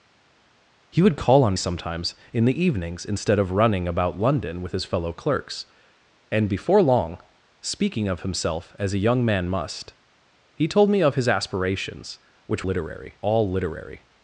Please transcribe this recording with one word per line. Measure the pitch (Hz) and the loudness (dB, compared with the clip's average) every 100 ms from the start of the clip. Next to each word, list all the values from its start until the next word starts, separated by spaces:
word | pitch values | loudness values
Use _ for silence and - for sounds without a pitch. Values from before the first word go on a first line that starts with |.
| _ _ _ _ _ _ _ _ _ | _ _ _ _ _ _ _ _ _
He | - | 4
would | 202 147 | 4 4
call | - 139 | 4 6
on | 117 92 | 6 2
sometimes | - 87 85 85 87 - - | -2 -4 -6 -6 -8 -10 -6
in | 120 117 | 0 2
the | 139 | 2
evenings | 180 110 85 87 | 0 0 -4 -8
instead | - 101 - 101 | -6 -4 2 2
of | 92 | 2
running | 95 113 95 87 | 2 2 2 0
about | 87 90 82 | 0 -2 0
London | 113 143 87 87 | 0 0 -4 -8
with | 92 | -6
his | 92 | -6
fellow | - 95 85 | -4 -4 -4
clerks; | - 151 113 - - - _ _ _ _ _ _ | -6 -4 -4 -4 -14 -14 _ _ _ _ _ _
and | 107 104 | -2 0
before | 98 - 208 | -2 2 2
long, | 156 123 82 87 _ _ _ _ | 4 2 0 -8 _ _ _ _
speaking | - - 101 113 101 | -12 -4 -4 -2 -2
of | 87 | -2
himself | 95 90 92 82 - - | -4 -4 -4 -6 -10 -6
as | 101 | -4
a | 98 | 0
young | 104 127 120 | 2 2 2
man | 98 90 | 0 0
must, | 92 78 - - _ _ _ _ _ _ | -4 -6 -10 -16 _ _ _ _ _ _
he | - 156 | -4 0
told | 208 208 | 4 4
me | 202 | 4
of | 151 131 | 2 2
his | 120 | 0
aspirations, | 98 - 95 92 95 - - - - _ _ - | 0 -2 -2 0 -2 -6 -12 -16 -18 _ _ -6
which | 110 | -4
literary | 92 90 78 - - - | -2 -2 -4 -10 -14 -6
all | 101 113 101 | 0 2 2
literary. | 92 90 76 - - _ _ | 0 -2 -6 -12 -16 _ _